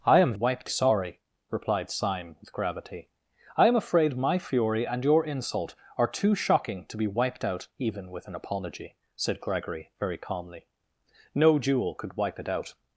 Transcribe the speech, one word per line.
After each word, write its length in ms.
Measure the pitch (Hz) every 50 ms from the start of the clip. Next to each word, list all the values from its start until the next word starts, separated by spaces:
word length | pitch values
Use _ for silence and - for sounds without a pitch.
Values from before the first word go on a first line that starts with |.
| _
"I 160 | 120 131 175
am 140 | 185 135
wiped 380 | 107 101 113 123 127 - -
sorry," 540 | - - - 131 131 110 101 92 90 87 _ _ _ _ _ _ _
replied 400 | - 107 - - 104 95 87 -
Syme 460 | - - 117 101 95 90 87 85 80 _
with 100 | - -
gravity. 560 | - - 101 87 82 87 - - 95 87 - _ _ _ _ _ _ _ _ - -
"I 140 | - 180 226
am 80 | 247
afraid 400 | 226 - - - 170 156 151 131
my 200 | 123 131 143 175
fury 480 | 185 - - 135 123 113 110 110 110 117
and 200 | 120 120 123 123
your 200 | 143 151 160 156
insult 500 | 156 147 135 123 - - 101 87 - - _ - - -
are 120 | - 120 117
too 260 | - - - 208 214
shocking 500 | - - - 175 147 - - 101 92 -
to 100 | - -
be 100 | 107 107
wiped 380 | 104 101 113 123 127 - - -
out 240 | 104 92 90 - _ _ _
even 320 | 131 113 98 104 95 92
with 160 | 90 87 -
an 80 | - 90
apology," 600 | - - - 104 98 92 87 - - 85 - _ _ _ _ _
said 240 | - - - 98 -
Gregory 520 | - 104 95 90 - - 85 80 80 _ _ _
very 160 | 104 95 87
calmly. 480 | - - - 98 90 85 90 87 82 _ _ _ _ _ _ _ _ _ _ _ _ _ _ _
"No 240 | 143 151 160 156
duel 380 | 147 123 135 139 127 101 90 80
could 220 | - - 95 90
wipe 200 | 104 104 95 -
it 120 | - 85 92
out. 240 | 95 87 - - - _ _ _ _